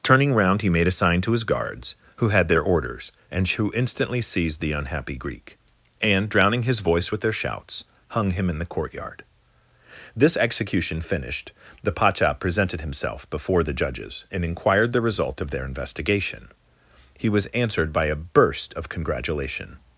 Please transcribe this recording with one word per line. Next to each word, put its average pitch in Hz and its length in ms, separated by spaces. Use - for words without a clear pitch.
Turning 135 300
round, 104 300
he 104 60
made 85 180
a 92 40
sign 87 300
to 113 100
his 117 120
guards, 60 520
who 117 140
had 95 180
their 80 160
orders, 73 480
and 90 180
who 104 280
instantly 123 460
seized 85 380
the 78 120
unhappy 71 440
Greek, - 440
and, 104 260
drowning 104 360
his 120 160
voice 87 340
with 101 80
their 110 140
shouts, - 500
hung 101 220
him 90 180
in 78 100
the 85 60
courtyard. - 580
This 143 220
execution 101 640
finished, - 500
the 104 80
pacha 92 480
presented 92 420
himself 69 480
before 85 340
the 76 100
judges 67 580
and 87 140
inquired 101 480
the 123 80
result 95 400
of 76 100
their 65 140
investigation. 73 800
He 113 100
was 104 180
answered 104 460
by 80 120
a 76 100
burst 80 600
of 76 140
congratulation. 73 880